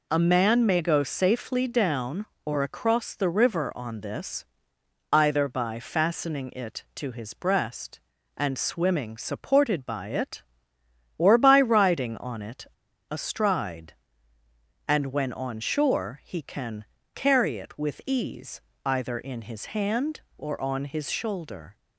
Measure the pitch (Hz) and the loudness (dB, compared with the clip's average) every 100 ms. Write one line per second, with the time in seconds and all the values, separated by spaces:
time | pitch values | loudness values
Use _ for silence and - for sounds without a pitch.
0 | _ 165 170 180 196 240 226 180 160 151 | _ 2 6 6 6 4 4 2 4 2
1 | 143 - 185 240 - 254 254 233 190 139 | 2 2 2 2 0 -2 0 2 2 0
2 | 123 170 214 _ - 147 139 - 226 233 | -2 -6 -8 _ -4 -2 -2 0 2 2
3 | - - 185 180 247 185 135 - 123 110 | -2 -2 0 4 2 2 -4 -4 -6 -6
4 | 101 113 - - - _ _ _ _ _ | -4 -6 -6 -12 -14 _ _ _ _ _
5 | _ 156 151 143 143 127 117 113 - 156 | _ 4 4 2 0 -2 -2 -4 -4 0
6 | 165 - 170 147 131 - 113 - _ - | 0 0 -4 -4 -6 -6 -8 -10 _ -8
7 | 139 120 110 - 180 196 120 - - - | -6 -6 -10 -4 0 0 0 -8 -16 -18
8 | _ _ _ - 143 135 - - 180 180 | _ _ _ -2 -2 -2 -4 0 0 0
9 | 110 113 - 143 - 277 277 170 127 107 | -4 -10 -8 -8 2 4 4 0 -2 -6
10 | 101 139 269 - _ _ _ _ _ _ | -2 -4 -4 -10 _ _ _ _ _ _
11 | _ - 175 233 269 277 240 220 190 160 | _ 2 6 8 8 8 6 4 4 2
12 | 120 113 127 113 104 - - _ _ _ | -2 -4 -6 -6 -8 -10 -18 _ _ _
13 | _ 151 - - 208 170 101 82 80 _ | _ -8 -6 0 0 2 -2 -6 -14 _
14 | _ _ _ _ _ _ _ _ - 147 | _ _ _ _ _ _ _ _ 0 0
15 | 139 139 131 - 127 110 - - 294 117 | 0 -2 -2 -4 -6 -6 -4 0 2 2
16 | 95 - _ 180 - 147 120 107 - _ | -2 -10 _ -8 -6 -6 -6 -8 -12 _
17 | _ - 277 269 185 110 - - 151 - | _ -2 2 2 2 -4 -10 -4 -4 -4
18 | - 262 156 - - - _ _ 135 131 | -2 -2 -2 -6 -12 -18 _ _ -2 -2
19 | 127 120 139 120 104 110 - 220 202 226 | -2 -6 -6 -8 -8 -10 -6 -4 0 0
20 | 294 311 _ - 151 - 135 135 139 156 | -2 -8 _ -10 -8 -4 -2 -2 -4 -6
21 | 147 - 226 190 160 92 78 - _ | -6 -6 -4 -6 -6 -10 -12 -20 _